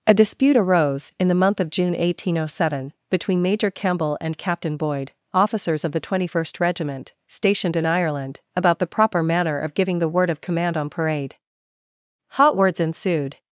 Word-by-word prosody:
A 215 - +8
dispute 255 +6 +5
arose, 165 - +2
in 185 - +3
the 180 0 +3
month 195 +2 +3
of 175 -4 -1
June 180 +1 0
eighteen 170 0 -1
oh 160 - -1
seven, 150 -3 -3 0.2
between 185 0 0
Major 205 +3 +1
Campbell 180 -6 -2
and 160 -1 -4
Captain 170 -4 -3
Boyd, 145 -3 -4 0.2
officers 185 -5 +1
of 165 - -2
the 165 - -1
twenty 185 -2 -3
first 165 +1 -3
regiment, 165 -6 -2
stationed 195 -4 +1
in 165 -1 0
Ireland, 150 -5 -1 0.2
about 175 -2 +3
the 180 - -1
proper 215 -6 +2
manner 165 -2 +1
of 155 0 -5
giving 185 -1 0
the 165 -2 +1
word 180 +1 +2
of 155 - -5
command 170 -1 -2
on 150 -1 -2
parade. 155 -4 -3 0.9
Hot 290 +2 +5
words 190 -3 +2
ensued 160 -3 -2
170 Hz, 180 wpm, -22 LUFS, 155-185 Hz, 0.9 s, A